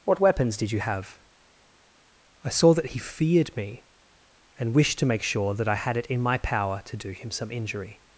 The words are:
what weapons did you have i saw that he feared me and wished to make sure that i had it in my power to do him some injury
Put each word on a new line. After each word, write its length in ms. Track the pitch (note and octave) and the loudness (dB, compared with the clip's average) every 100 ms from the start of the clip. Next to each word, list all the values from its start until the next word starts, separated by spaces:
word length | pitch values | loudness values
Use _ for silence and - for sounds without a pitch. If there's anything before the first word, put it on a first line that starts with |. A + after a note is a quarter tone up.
what 160 | - F#3+ | 2 4
weapons 380 | F#3+ F3+ B2 G#2 | 6 4 0 0
did 140 | G#2+ | -2
you 80 | G#2+ | -2
have 420 | A2 G2 F#2+ - _ _ _ _ _ _ _ _ _ _ _ _ | -2 -4 -8 -18 _ _ _ _ _ _ _ _ _ _ _ _
i 60 | - | -6
saw 240 | - E3 | 4 6
that 140 | E3 D#3 | 6 0
he 120 | B2 | -8
feared 560 | - - D#3+ E3+ D#3 - | -10 -2 2 4 2 -4
me 280 | G2+ A2+ _ _ _ _ _ _ _ - | -8 -10 _ _ _ _ _ _ _ -6
and 160 | A#2 | 2
wished 240 | C3 D3 - | 2 2 2
to 60 | |
make 180 | C3+ A2 | 0 0
sure 320 | - A2 G2+ | -2 -2 -2
that 140 | G2+ A2 | 0 0
i 60 | |
had 220 | G#2 - A#2+ | 0 -2 -4
it 100 | - | -2
in 140 | B2 | -2
my 160 | B2 B2 | 0 0
power 440 | - A2+ G2 G2 | 0 -2 -2 -4
to 120 | - G#2+ | -8 -10
do 140 | G2+ | -10
him 200 | F#2+ A2+ | -10 -10
some 200 | - A2 | -8 -6
injury 500 | A#2+ G#2+ G#2 G2 - _ | -6 -6 -6 -10 -14 _